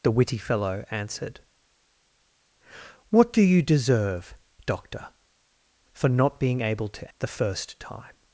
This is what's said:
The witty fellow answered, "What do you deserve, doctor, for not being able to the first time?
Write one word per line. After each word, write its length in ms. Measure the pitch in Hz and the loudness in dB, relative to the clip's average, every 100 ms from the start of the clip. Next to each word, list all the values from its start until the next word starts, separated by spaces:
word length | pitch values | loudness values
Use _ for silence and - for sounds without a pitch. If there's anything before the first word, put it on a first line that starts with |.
The 80 | 127 | 2
witty 280 | 113 123 110 | 2 0 -2
fellow 440 | - 110 98 95 - | -4 -2 -2 -6 -8
answered, 520 | 110 104 - 113 - _ _ _ _ _ _ _ _ _ _ _ _ _ - - - _ | -8 -8 -8 -10 -12 _ _ _ _ _ _ _ _ _ _ _ _ _ -20 -20 -20 _
"What 200 | 220 233 | 4 4
do 100 | 233 | 4
you 200 | 190 180 | 6 4
deserve, 720 | 156 151 123 117 101 90 - - _ _ | 4 2 4 2 2 -4 -10 -20 _ _
doctor, 440 | - 95 - - - _ _ _ _ _ _ _ _ | -6 -6 -8 -14 -14 _ _ _ _ _ _ _ _
for 160 | - 135 | -2 0
not 300 | 123 139 - | 2 2 0
being 220 | 131 123 | -2 0
able 260 | 110 107 107 | -2 -4 -6
to 260 | - - _ | -10 -16 _
the 100 | - | -10
first 500 | - 110 92 - - | -4 -4 -4 -10 -16
time? 340 | - 104 - _ _ | -16 -16 -18 _ _